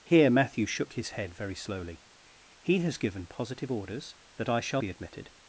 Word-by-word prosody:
Here 160 -5 +9
Matthew 125 -3 +5
shook - - -2
his - - -4
head 100 -4 -6
very 100 0 -6
slowly. 85 -4 -7 0.6
"He 180 +3 +4
has 170 -5 0
given 100 -6 -3
positive 130 - -6
orders 105 -6 -6 0.2
that - - -3
I 120 0 +4
shall 135 +2 0
be 110 - -1
admitted?" 90 - -12
115 Hz, 185 wpm, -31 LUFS, 95-135 Hz, 0.6 s, Here